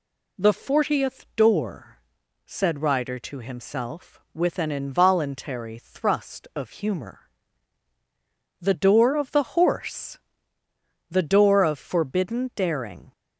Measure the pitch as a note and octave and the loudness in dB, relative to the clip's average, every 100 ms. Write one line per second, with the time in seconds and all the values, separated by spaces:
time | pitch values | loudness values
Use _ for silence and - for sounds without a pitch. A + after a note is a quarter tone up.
0 | _ _ _ - G3+ G3+ - C#4+ D4 D4 | _ _ _ 0 0 0 0 0 2 0
1 | C4+ _ - - A3 F#3+ A2+ - - - | -2 _ -12 2 4 4 -2 -10 -20 -20
2 | _ _ _ _ _ - F3+ C#3+ D3+ C3 | _ _ _ _ _ -2 -2 0 0 0
3 | B2 B2+ - C#3 A2+ B2 - C#3+ A#2+ D#3+ | -2 -8 -8 -10 -10 -12 -8 -8 -6 -10
4 | - _ _ D3+ F3 - D#3 C#3+ C#3 C3+ | -16 _ _ -4 -2 -2 -4 -4 -2 4
5 | F#3 F#3 C#3+ C3+ - B2 A2+ A2+ _ - | 4 4 -2 -6 -8 -8 -8 -12 _ -4
6 | A3 C#3 - - - - B2+ - G#3 F3 | -2 -2 -6 -20 -10 -10 -10 -6 -6 -6
7 | G2+ - _ _ _ _ _ _ _ _ | -8 -16 _ _ _ _ _ _ _ _
8 | _ _ _ _ _ _ F3+ F3+ G3 A3 | _ _ _ _ _ _ -2 2 4 4
9 | A#3+ D4+ C#4 D4 - - F4 - - - | 4 0 0 -2 0 2 2 2 -8 -14
10 | - - _ _ _ _ _ _ _ _ | -16 -18 _ _ _ _ _ _ _ _
11 | _ F3+ D3+ G3 G3+ G3+ E3+ D3 - F3+ | _ -4 2 4 6 4 2 -2 -2 -2
12 | C#3+ F3+ F#3 A#3 B3+ - F3+ D3 A2+ F2 | 0 -2 -2 -4 -6 -2 -2 -2 -6 -12
13 | F2 _ _ | -18 _ _